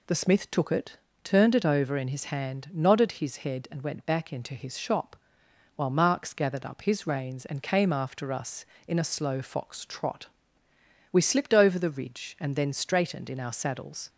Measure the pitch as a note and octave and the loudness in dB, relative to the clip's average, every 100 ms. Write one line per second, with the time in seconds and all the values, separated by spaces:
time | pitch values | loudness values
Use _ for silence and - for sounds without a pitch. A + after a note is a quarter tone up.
0 | - F3 - G3+ - - D#3 G3 - - | -2 0 4 2 2 0 2 -2 -4 -20
1 | _ _ - G3 A3+ A#3+ D#3+ C#3+ C3+ C#3+ | _ _ 2 6 6 6 4 2 2 -2
2 | C3 C#3 - C#3+ C3+ C3+ C#3+ F3+ E3+ G#3+ | -4 -6 -6 -4 -4 -8 -8 2 6 6
3 | A#3 - C#3+ - D3 C3 - D3 C#3+ A2 | 4 0 -6 -4 -6 -6 -8 -8 -8 -6
4 | - D#3+ - B2+ A#2 B2+ C3 - - G3+ | -2 -2 -2 -10 -8 -10 -10 -10 -2 -2
5 | - - _ _ _ _ _ - C3+ C#3 | -2 -16 _ _ _ _ _ -4 -2 4
6 | F3 F3+ - - C#3 C3 - - - G#3 | 4 2 -4 -4 -4 -2 -10 -4 -2 0
7 | - C3+ C3 C3 - C#3 - F#3+ G3 C#3+ | -2 -4 -4 -10 -8 -10 0 2 4 2
8 | C3 - C#3 B2+ A#2+ - - - - E3+ | -2 -6 -6 -6 -6 -12 -16 -20 -2 -2
9 | D#3+ - D3 C3 - C3+ - - - - | 0 -2 -2 -2 -4 -8 -8 -16 -14 -6
10 | C#3+ - - _ _ _ _ _ _ _ | -6 -6 -18 _ _ _ _ _ _ _
11 | _ F3+ - C4+ C#4 G#3+ G3+ F3+ E3+ C3+ | _ 2 4 0 6 8 8 6 -2 -4
12 | B2+ - - - D3 C#3+ C#3+ C3+ - F3+ | -10 -10 -16 -8 -4 0 -2 -2 0 0
13 | F3 - - C3 B2 - C#3+ C3 - D3 | 0 -6 -10 -8 -8 -4 -4 -4 -10 -14
14 | - | -14